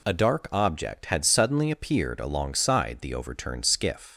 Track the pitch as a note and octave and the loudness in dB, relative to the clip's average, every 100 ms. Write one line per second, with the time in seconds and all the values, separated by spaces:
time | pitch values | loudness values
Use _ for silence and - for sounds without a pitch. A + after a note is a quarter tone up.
0 | - E2+ A2 D#3 - G2 G#2 D#2 G#1 G1+ | -2 2 2 2 0 2 2 0 -6 -8
1 | - E2 - - A#2 C#3+ D3+ D3+ - C#3 | -4 0 4 4 4 2 0 -4 0 0
2 | C2 A#1+ B1 D2 C#2+ C#2 - C3 A#1 A#1 | 0 -4 -4 -2 -2 0 2 2 0 -6
3 | C#2 B1 B1 - - A#1+ - - E2 A#1+ | -6 -6 -6 -8 -8 -2 0 2 0 -4
4 | - | -12